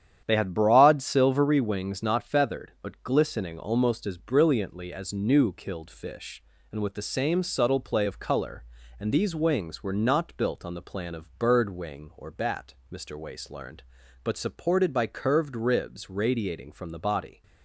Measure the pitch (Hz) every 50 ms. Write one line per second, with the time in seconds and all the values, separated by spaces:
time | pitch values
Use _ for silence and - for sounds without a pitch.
0 | _ _ _ _ _ - 110 107 107 95 87 107 107 107 113 127 139 151 156 139
1 | - - - 139 131 135 131 139 147 143 147 143 123 104 101 95 92 98 98 -
2 | - 110 110 120 - - - 143 143 110 92 - - - - _ - 98 - _
3 | _ - 131 147 156 - - 113 95 85 82 80 - 95 117 120 127 123 113 -
4 | - 104 90 87 - - 127 143 160 160 139 113 98 - - 90 90 90 76 92
5 | 98 - 104 98 101 113 139 147 131 101 87 - - 101 92 82 80 - - -
6 | - 87 - - - - - - _ _ _ _ _ _ - 107 104 98 _ -
7 | - - - 135 131 151 170 185 180 - - - 123 123 135 135 - - - 110
8 | 104 101 - - - - 143 117 82 57 57 - - - - - - - - -
9 | 101 107 113 165 208 190 160 156 160 165 151 110 87 82 80 - - 95 95 101
10 | 110 123 139 160 170 - - - 117 90 73 - - 87 87 87 - - - 98
11 | 87 87 85 80 80 - - - 117 120 123 123 117 101 90 87 87 78 71 71
12 | 76 73 - - - 78 - - 113 117 101 - - - - - _ _ 85 87
13 | - - 76 76 78 73 65 - - - 71 71 65 64 78 80 - - - -
14 | - - - - _ 117 107 - - 107 - - - 170 180 185 185 170 131 127
15 | 117 113 - - - 131 143 160 156 143 127 117 113 123 123 104 71 - 60 -
16 | - - 92 98 107 120 131 160 147 92 85 78 65 71 - - 92 85 82 80
17 | - 104 104 95 - - - _ _ _ _ _